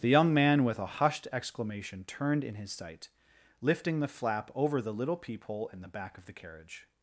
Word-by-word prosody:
The 120 - +2
young 155 +4 +8
man, 145 -1 +7
with 115 -3 +1
a 95 - -3
hushed 150 +9 +1
exclamation, 105 -6 -6
turned 145 +4 0
in 110 - -8
his 100 -1 -8
sight, - - -11 0.5
lifting 160 +3 +1
the 145 - +1
flap 110 -5 -3
over 140 0 +2
the 110 -1 -5
little 130 +11 -2
peephole 110 -7 -8
in 95 - -14
the 95 - -15
back - - -10
of - - -20
the - - -16
carriage. 80 0 -15
125 Hz, 205 wpm, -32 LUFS, 105-145 Hz, 0.5 s, young